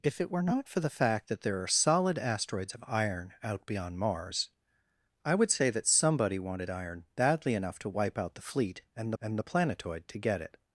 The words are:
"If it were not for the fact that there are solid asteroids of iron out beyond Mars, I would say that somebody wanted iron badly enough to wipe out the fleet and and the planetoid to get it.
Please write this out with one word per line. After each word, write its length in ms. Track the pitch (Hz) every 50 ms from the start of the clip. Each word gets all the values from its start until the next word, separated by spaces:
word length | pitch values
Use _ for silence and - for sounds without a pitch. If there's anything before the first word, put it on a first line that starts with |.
| -
"If 160 | 147 - -
it 120 | 208 -
were 100 | - 180
not 260 | 180 185 240 262 -
for 120 | - - 185
the 100 | 160 147
fact 380 | - - 135 117 110 107 _
that 140 | - 110 -
there 200 | - 110 98 92
are 60 | 92
solid 500 | - - - - 151 160 180 185 185 170
asteroids 560 | - 120 123 110 104 - - - 98 95 - -
of 100 | 117 -
iron 460 | - 120 110 110 104 95 87 87 92 - _ -
out 220 | 110 104 98 _
beyond 340 | - 104 98 87 90 87 90
Mars, 500 | 104 110 90 82 85 92 - - - - _ _ _ _ _ _ _ _ _ _ _ _ _ _ _
I 120 | 147 170
would 160 | 196 233 214
say 180 | - - 139 127
that 160 | 113 113 -
somebody 540 | - - - - 156 160 131 107 98 95 95
wanted 300 | 92 95 92 92 92 90
iron 360 | 92 90 90 87 87 87 85 _ _
badly 380 | - 123 139 160 156 - 135 117
enough 240 | 101 95 90 - -
to 100 | - 107
wipe 280 | 90 104 104 98 _
out 160 | - 95 85 _
the 80 | -
fleet 400 | - - - 143 120 92 90 - _ _ _
and 180 | 120 110 113 110 -
and 180 | 113 107 110 107
the 60 | -
planetoid 640 | - - 175 180 147 98 - - 87 82 82 - -
to 100 | - 107
get 240 | 107 113 101 87
it. 160 | 80 - - _ _ _